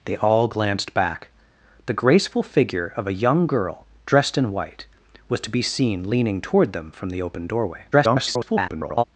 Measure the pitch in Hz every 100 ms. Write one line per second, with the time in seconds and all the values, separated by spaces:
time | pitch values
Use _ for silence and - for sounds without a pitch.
0 | - 98 107 110 117 107 104 101 - -
1 | 87 80 - _ _ _ _ _ - 110
2 | 120 180 - 240 - - 120 90 85 -
3 | 98 95 120 156 170 135 92 80 - -
4 | - 143 - - 120 98 82 - - _
5 | _ - _ 120 - 123 117 - 127 95
6 | 92 123 117 95 - 196 143 92 80 -
7 | 95 90 90 85 87 110 101 80 - 143
8 | 113 127 - 123 - 220 92 82 76 -
9 | 120